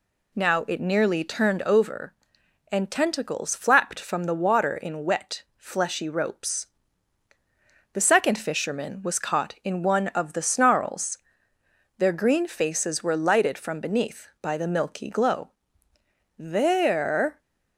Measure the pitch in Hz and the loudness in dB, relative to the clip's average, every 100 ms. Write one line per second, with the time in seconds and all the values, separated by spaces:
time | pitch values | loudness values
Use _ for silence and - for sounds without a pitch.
0 | _ _ _ - 185 165 - 165 180 202 | _ _ _ -2 2 2 0 -2 2 2
1 | 214 170 160 - 214 190 - 208 214 - | 4 2 -2 0 0 2 4 4 4 -6
2 | - _ _ _ _ _ _ 196 196 - | -12 _ _ _ _ _ _ -4 -2 0
3 | 330 311 226 - - - - 269 - - | -2 -2 -6 -6 -6 -4 4 4 2 -14
4 | - 175 175 165 180 226 151 - 170 156 | -6 -4 -2 0 2 2 2 -4 -8 -6
5 | 151 190 - - _ _ - 185 175 - | -2 -2 -4 -14 _ _ -8 -2 -2 -2
6 | 156 156 143 - - - - _ _ _ | -4 -2 -4 -4 -6 -6 -10 _ _ _
7 | _ _ _ _ _ _ _ _ _ 196 | _ _ _ _ _ _ _ _ _ -2
8 | - 359 349 214 - 151 - 139 143 196 | 4 4 4 0 -2 -4 -4 -6 -8 -6
9 | 180 - - 156 - - 196 185 180 196 | -6 -4 0 0 -2 -8 -6 -2 2 2
10 | 196 - 156 165 - - 254 190 - - | 2 -2 -4 -4 -2 4 4 4 0 -6
11 | - - _ _ _ _ _ _ _ _ | -8 -8 _ _ _ _ _ _ _ _
12 | 185 170 214 311 349 - 156 160 170 156 | 2 4 2 2 0 -2 -2 0 -4 -2
13 | 170 160 160 220 160 - - 160 165 220 | -2 2 4 4 2 -2 -8 -6 -2 -2
14 | 202 - - _ 156 156 170 175 151 - | -2 -8 -20 _ -6 -4 -2 0 -2 -6
15 | - - 247 - - _ _ _ _ _ | -6 0 2 0 -6 _ _ _ _ _
16 | _ _ _ - 160 180 302 370 320 165 | _ _ _ -16 -4 0 2 2 2 2
17 | 147 156 294 - _ _ _ | 0 0 -2 -4 _ _ _